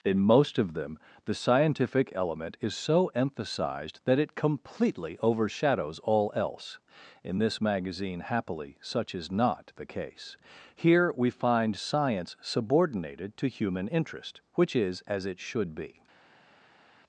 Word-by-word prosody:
In 95 0 +3
most 115 +9 +6
of 100 -10 +1
them 80 +1 -7 0.3
the - - -2
scientific 130 0 +3
element 80 -3 -4
is 110 -4 -3
so 175 +3 +3
emphasized 110 - -3
that 130 +1 +5
it 150 0 +1
completely 160 - -1
overshadows 110 -8 +1
all 105 -1 +2
else. - - -4 0.4
In 90 - -3
this 110 -2 +1
magazine, 95 -3 -2
happily, 115 +3 -5
such - - -4
is - - -7
not - - 0
the - - -13
case. - - -10 0.4
Here 170 +1 +6
we 125 0 +3
find 115 -4 +2
science 125 - -1
subordinated 110 - 0
to 135 - 0
human 100 -4 -3
interest, 165 +4 -4
which 175 0 +2
is 90 0 0
as 100 -2 -3
it 95 -2 -6
should 80 - -4
be. - - -11
110 Hz, 135 wpm, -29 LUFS, 95-140 Hz, 0.4 s, most